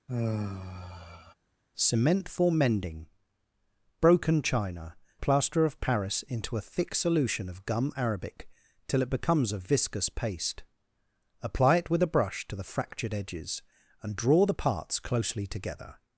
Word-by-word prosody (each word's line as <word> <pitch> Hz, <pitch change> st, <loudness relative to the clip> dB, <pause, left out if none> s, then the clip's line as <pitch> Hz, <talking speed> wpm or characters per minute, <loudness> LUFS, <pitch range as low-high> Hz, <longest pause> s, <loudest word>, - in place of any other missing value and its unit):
Cement 165 Hz, +11 st, +3 dB
for 175 Hz, -1 st, +2 dB
Mending 95 Hz, -, 0 dB, 0.9 s
Broken 160 Hz, -2 st, +6 dB
China. 90 Hz, -10 st, -3 dB, 0.2 s
Plaster 140 Hz, +3 st, +3 dB
of 150 Hz, -, -4 dB
Paris 105 Hz, -4 st, 0 dB
into 120 Hz, -3 st, -6 dB
a 110 Hz, -, -2 dB
thick 175 Hz, -, -4 dB
solution 140 Hz, -, +1 dB
of 95 Hz, +2 st, -14 dB
gum 115 Hz, +6 st, -1 dB
arabic, 115 Hz, -7 st, -4 dB, 0.4 s
till 130 Hz, -, +1 dB
it 130 Hz, -, -2 dB
becomes 135 Hz, -4 st, +1 dB
a 105 Hz, -, -4 dB
viscous 95 Hz, -, +1 dB
paste. 100 Hz, -8 st, -4 dB, 0.8 s
Apply 135 Hz, +7 st, +4 dB
it 170 Hz, -, -4 dB
with 170 Hz, +2 st, +3 dB
a -, -, +2 dB
brush -, -, 0 dB
to -, -, -8 dB
the -, -, -9 dB
fractured 110 Hz, -2 st, -5 dB
edges, 90 Hz, -5 st, -6 dB, 0.4 s
and 105 Hz, -1 st, -6 dB
draw 150 Hz, -, +5 dB
the 200 Hz, -, +1 dB
parts -, -, -1 dB
closely 115 Hz, -5 st, -2 dB
together. -, -, -9 dB
120 Hz, 135 wpm, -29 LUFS, 100-160 Hz, 0.9 s, Broken